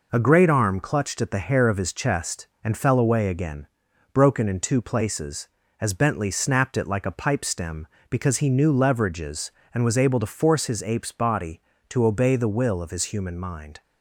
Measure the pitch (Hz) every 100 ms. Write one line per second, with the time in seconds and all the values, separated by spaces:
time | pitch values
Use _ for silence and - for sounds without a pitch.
0 | _ 120 113 165 180 139 104 95 - 147
1 | 139 - 113 101 90 135 120 101 95 -
2 | 127 87 - - - _ 110 104 143 127
3 | 113 117 101 85 85 73 73 _ _ _
4 | _ - 139 127 107 92 - 131 - 120
5 | 110 - 73 - - _ _ _ 110 92
6 | 147 104 101 - - 131 131 110 76 98
7 | 95 - 147 143 - - 85 80 78 _
8 | _ 120 147 123 143 127 156 131 131 120
9 | 101 82 76 78 - _ _ 120 120 117
10 | 135 127 104 - 160 156 - 107 90 113
11 | - - 117 104 85 85 _ _ _ 127
12 | 113 101 127 127 117 104 127 90 85 90
13 | - 107 92 87 92 80 76 76 _ _